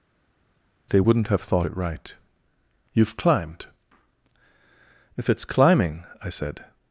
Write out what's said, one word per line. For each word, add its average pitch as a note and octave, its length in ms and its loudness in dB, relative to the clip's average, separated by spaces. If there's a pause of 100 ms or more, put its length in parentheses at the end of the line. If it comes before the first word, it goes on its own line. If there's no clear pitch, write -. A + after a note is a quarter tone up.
(880)
They G2 120 4
wouldn't A2 300 2
have G2+ 120 0
thought F2 260 0
it E2+ 120 -6
right. F2 380 -8 (800)
You've A2 240 2
climbed." F2+ 500 -2 (1500)
"If - 140 -2
it's - 140 0
climbing," G#2+ 600 2 (180)
I - 80 -8
said. - 380 -8 (240)